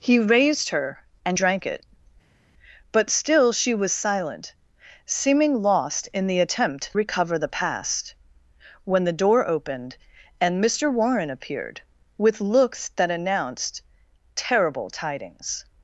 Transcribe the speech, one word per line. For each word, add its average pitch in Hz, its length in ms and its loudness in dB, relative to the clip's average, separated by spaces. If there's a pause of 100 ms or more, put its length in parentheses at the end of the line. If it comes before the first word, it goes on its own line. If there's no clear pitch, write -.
He 247 140 4
raised 240 520 2
her, 139 300 -6 (240)
and 180 160 0
drank 185 320 0
it; - 180 -8 (1080)
but 214 180 2
still 277 440 4
she - 200 0
was 196 200 0
silent, 180 600 -4 (520)
seeming 277 580 2
lost 185 460 0
in 190 180 -2
the 180 140 2
attempt 175 520 -2
recover 175 480 -2
the 147 100 -2
past, - 640 -6 (720)
when 185 180 2
the 175 160 0
door 208 300 4
opened, 135 480 -6 (440)
and 180 200 2
Mister 233 320 0
Warren 226 380 0
appeared 131 500 -10 (380)
with 214 220 2
looks 233 500 0
that 175 200 0
announced 170 720 -4 (540)
terrible 147 540 0
tidings. - 760 -10 (200)